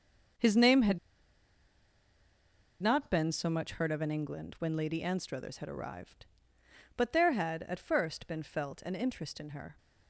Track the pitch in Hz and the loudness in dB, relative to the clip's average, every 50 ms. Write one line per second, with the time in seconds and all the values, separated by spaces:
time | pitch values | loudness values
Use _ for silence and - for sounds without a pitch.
0 | _ _ _ _ _ _ _ _ - 226 202 233 240 247 262 269 233 208 196 170 | _ _ _ _ _ _ _ _ 2 4 6 8 8 8 8 8 6 4 2 0
1 | _ _ _ _ _ _ _ _ _ _ _ _ _ _ _ _ _ _ _ _ | _ _ _ _ _ _ _ _ _ _ _ _ _ _ _ _ _ _ _ _
2 | _ _ _ _ _ _ _ _ _ _ _ _ _ _ _ _ 180 214 262 294 | _ _ _ _ _ _ _ _ _ _ _ _ _ _ _ _ 2 2 2 2
3 | 285 - - 165 156 160 160 - - 170 165 165 156 - - - 165 160 156 147 | 2 0 0 2 2 0 -2 -2 -2 -2 -2 -2 -4 -6 -4 -4 -2 -2 0 -2
4 | 156 151 151 151 151 135 143 156 156 156 - - 170 165 160 156 156 156 160 165 | -2 -2 -2 -4 -4 -6 -6 -10 -10 -12 -8 -6 -4 -2 -2 -2 -2 -2 -2 -2
5 | 160 175 185 180 - - - 131 - - - - 151 143 143 139 - - - 90 | -2 -2 -4 -4 -4 -6 -8 -8 -8 -10 -10 -10 -10 -10 -8 -8 -8 -10 -10 -12
6 | - - - _ - - _ _ _ _ _ _ _ - - - - _ _ - | -14 -16 -20 _ -20 -20 _ _ _ _ _ _ _ -20 -20 -20 -20 _ _ -2
7 | 240 240 - 320 339 349 277 214 165 160 160 165 - - - - - - 330 262 | -2 2 4 4 4 6 4 2 -2 -2 -4 -6 -6 -8 -8 -8 -2 0 2 2
8 | 175 156 - - - - 165 156 151 - - 165 143 139 139 - - 175 190 165 | 2 0 -6 -10 -8 -8 -6 -6 -8 -6 -6 -6 -4 -4 -8 -10 -8 -8 -4 -2
9 | 233 262 - - 156 - - - 151 151 143 143 143 147 - - _ _ _ _ | -2 -4 -4 -4 -10 -10 -8 -12 -12 -12 -12 -12 -12 -14 -18 -20 _ _ _ _
10 | _ | _